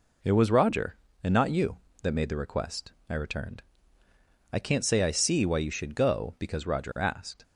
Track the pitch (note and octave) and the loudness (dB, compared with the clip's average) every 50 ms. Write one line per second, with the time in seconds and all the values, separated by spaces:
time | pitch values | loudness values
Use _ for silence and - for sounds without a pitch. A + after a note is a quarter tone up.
0 | _ _ _ _ _ G2 G2+ G#2+ A2+ G#2 A2 B2 E3+ A2 - - G1+ - - _ | _ _ _ _ _ 4 6 6 6 6 6 4 4 4 0 -2 -4 -6 -8 _
1 | _ _ _ _ - F#2 F#2 A2+ C3+ C#3 D#3 F3 E3 - - - _ _ _ - | _ _ _ _ 0 2 4 4 4 2 0 0 0 -2 -4 -8 _ _ _ -4
2 | - F2+ D2+ D#2+ D#2 D2 D#2 D2 C#2 - - - - - - - - - - _ | -2 0 0 0 0 0 -2 -4 -4 -2 -4 -4 -4 -4 -8 -12 -12 -14 -20 _
3 | _ - E2 D#2 D2 - - - - F#2 - - _ _ _ _ _ _ _ _ | _ -6 -6 -6 -4 -4 -6 -8 -8 -8 -12 -14 _ _ _ _ _ _ _ _
4 | _ _ _ _ _ _ _ _ _ _ - A2+ - - C#3+ C#3 - - A#2 G#2+ | _ _ _ _ _ _ _ _ _ _ -6 -6 -2 0 -2 0 0 2 2 2
5 | F#2+ E2 D#2 - - - E3+ D#3+ G#2 F2 E2 D#2 D#2 D#2 - - D#2 D2 D2+ - | 2 2 2 0 0 0 2 2 2 2 2 0 0 -2 -4 -6 -8 -6 -2 0
6 | C3 C3 F2 G1+ G#1+ - - _ - - - D#2 D2+ F2 D2+ C2+ C2+ C2 - - | 2 2 2 0 -4 -8 -6 _ -8 -6 -6 -6 -2 -2 -4 -2 -4 -6 -4 -2
7 | F2+ F2+ - - - - - _ - _ _ | -2 -2 -2 -4 -14 -16 -16 _ -20 _ _